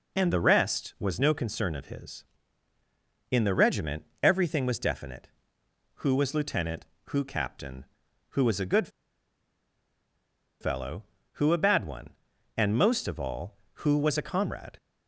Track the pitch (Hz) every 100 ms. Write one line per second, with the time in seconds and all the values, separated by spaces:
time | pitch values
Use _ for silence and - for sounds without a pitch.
0 | _ - 180 87 107 190 101 - - _
1 | 101 90 143 151 113 - 98 73 - 85
2 | - - _ _ _ _ _ _ _ _
3 | _ _ _ 127 104 95 226 131 80 78
4 | - _ 147 180 175 147 127 120 85 -
5 | 65 64 - _ _ _ _ _ _ _
6 | 139 131 139 151 151 101 82 82 - _
7 | - 139 139 80 65 - 69 65 - _
8 | _ _ _ - 123 95 95 202 175 _
9 | _ _ _ _ _ _ _ _ _ _
10 | _ _ _ _ _ _ - 65 65 82
11 | - _ _ - 151 165 196 196 87 62
12 | 53 - _ _ _ - 104 110 202 254
13 | - 78 67 62 90 _ _ - 147 147
14 | 151 147 - 180 180 - - - _ _